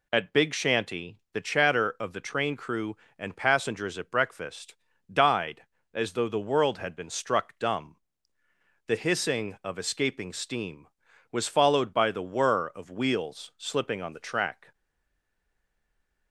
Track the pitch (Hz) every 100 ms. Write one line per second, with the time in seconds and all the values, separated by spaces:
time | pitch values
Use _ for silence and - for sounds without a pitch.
0 | _ 117 95 143 156 - 139 120 104 90
1 | 87 107 _ 107 - 147 147 123 110 -
2 | 101 92 - 139 143 139 - 113 107 107
3 | _ - 101 - 131 139 - 101 101 87
4 | 87 123 131 - 78 - - _ _ _
5 | _ 98 143 113 80 76 _ _ _ 113
6 | 113 120 117 110 104 147 143 104 90 82
7 | 82 - - 117 - _ 117 98 76 -
8 | _ _ _ _ _ _ _ _ - 113
9 | 160 175 - 123 104 92 98 90 - -
10 | 139 123 92 - - 123 98 76 76 _
11 | _ _ _ 120 - 151 143 143 117 113
12 | 110 98 92 107 135 104 80 - 85 92
13 | 131 113 78 69 - _ - 143 123 92
14 | 87 78 - 113 92 - - _ _ _
15 | _ _ _ _ _ _ _ _ _ _
16 | _ _ _